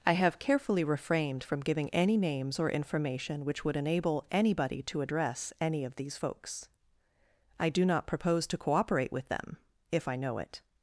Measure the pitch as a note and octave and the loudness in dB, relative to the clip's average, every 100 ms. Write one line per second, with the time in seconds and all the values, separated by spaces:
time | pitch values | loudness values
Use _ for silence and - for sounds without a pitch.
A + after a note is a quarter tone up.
0 | - F3 F3+ - - C#4 - F#3+ D3+ D3 | 4 6 4 2 2 2 4 2 2 0
1 | - E3 D3 C3 - C#3+ C#3+ D#3 C#3+ - | 2 2 2 -4 -4 -2 0 0 0 2
2 | F#3 A3 F3+ C#3 C3+ C#3 D#3+ D3 D3 D#3 | 4 4 2 0 -2 0 0 0 -2 -2
3 | D3 C3 - D3 C#3+ D3 D#3 C#3+ D3 E3+ | -2 -4 -6 -4 -4 -2 -2 0 0 0
4 | E3+ D3+ - F#3+ A3 E3+ C3+ - C3 D3+ | 2 -2 0 2 4 2 0 -2 -4 -4
5 | C3+ D3+ D3 A#2+ - - D#3+ D#3 B2+ C3+ | -2 0 -2 -2 -10 -4 -2 -2 -4 -8
6 | C#3 - D3+ - - - - _ _ _ | -10 -6 -6 -6 -12 -12 -14 _ _ _
7 | _ _ _ _ _ - E3 F3+ F3+ E3 | _ _ _ _ _ -2 0 4 4 2
8 | - D#3 F3+ E3+ - - - D#3 A3+ E3 | 0 -2 0 0 0 -4 0 0 2 0
9 | B2+ C3 - - - - _ _ _ E3 | 0 -4 -4 -6 -6 -16 _ _ _ -2
10 | C#3 B2+ C3+ G#2+ - - _ _ | -2 -4 -4 -4 -8 -12 _ _